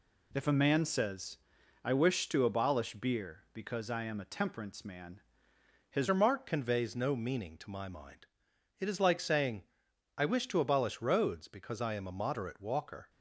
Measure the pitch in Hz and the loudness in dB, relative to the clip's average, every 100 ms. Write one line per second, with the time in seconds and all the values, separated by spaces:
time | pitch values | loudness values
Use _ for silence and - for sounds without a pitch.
0 | _ _ _ 135 147 139 143 156 160 - | _ _ _ -2 2 6 6 4 2 0
1 | 107 95 - - _ _ _ _ 117 135 | -2 -4 -12 -16 _ _ _ _ 0 4
2 | 170 180 - 143 120 113 127 131 107 101 | 4 2 0 2 4 4 2 2 0 -4
3 | 127 120 92 80 _ 113 107 120 107 117 | -2 -2 -4 -12 _ -14 -6 -6 -4 -4
4 | 113 104 95 - 101 - 104 - 101 90 | -4 -6 -8 -4 -4 -4 -10 -10 -12 -12
5 | 87 92 _ _ _ _ _ _ _ 143 | -14 -16 _ _ _ _ _ _ _ -2
6 | 131 190 214 269 - 160 120 120 113 120 | 0 4 4 2 -2 -4 0 0 0 -2
7 | 131 131 117 135 87 80 - 98 98 82 | -2 0 -2 -4 -6 -10 -10 -8 -8 -10
8 | 71 - - _ _ _ _ _ 185 185 | -14 -20 -20 _ _ _ _ _ -6 4
9 | 190 170 - 151 135 104 - _ _ _ | 4 4 2 2 2 -4 -12 _ _ _
10 | _ - 151 247 - 180 135 139 113 - | _ -2 0 0 2 0 4 4 2 0
11 | 117 190 170 82 - 98 - 107 117 107 | 2 2 2 -2 -10 -14 -8 -4 -4 -4
12 | 95 95 113 139 90 - 98 139 143 76 | -6 -4 -2 -2 -6 -8 -4 -4 -4 -14
13 | - _ | -14 _